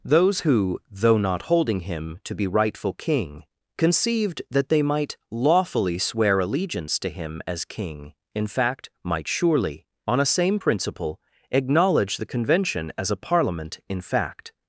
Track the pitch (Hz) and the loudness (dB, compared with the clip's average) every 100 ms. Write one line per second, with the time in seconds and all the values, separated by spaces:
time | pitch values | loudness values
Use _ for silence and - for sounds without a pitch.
0 | - 156 185 196 160 117 95 90 _ 98 | 4 4 4 2 2 4 2 -2 _ 0
1 | 113 110 98 90 - 170 131 95 87 80 | 4 4 4 0 2 2 2 -2 -2 -6
2 | 80 82 - 87 95 104 110 - 101 - | -6 -8 -10 -2 0 2 0 0 -6 -4
3 | - 143 78 76 - _ _ - 165 175 | -2 -2 -2 -10 -18 _ _ 0 2 2
4 | 233 233 208 160 - 139 139 156 147 147 | 0 0 -2 -4 -2 -2 2 2 2 0
5 | 147 - _ 117 135 180 180 120 95 87 | -4 -8 _ 0 4 4 2 0 0 0
6 | - 113 107 98 92 139 185 92 76 - | -4 2 4 4 2 -2 -2 -4 -4 -4
7 | 92 80 80 80 - 87 - - 90 76 | -4 -6 -8 -6 -6 -6 -8 -8 -8 -8
8 | 73 _ _ 107 107 131 123 131 - _ | -14 _ _ -4 -2 0 0 -2 -14 _
9 | 87 82 76 - 170 151 87 73 _ _ | -2 -2 -2 0 4 4 2 -4 _ _
10 | - 127 139 - 180 208 160 107 - - | -2 0 2 2 0 2 0 0 -4 -4
11 | 80 78 _ _ _ 135 131 151 190 151 | -6 -6 _ _ _ -2 2 2 4 2
12 | 98 - 107 104 110 175 190 85 80 - | 0 -4 -4 -4 0 0 0 -4 -6 -6
13 | 95 104 - 175 123 85 78 - _ 95 | -4 -4 0 0 0 -4 -8 -12 _ -8
14 | - 123 76 - - _ | -2 -2 -2 -8 -20 _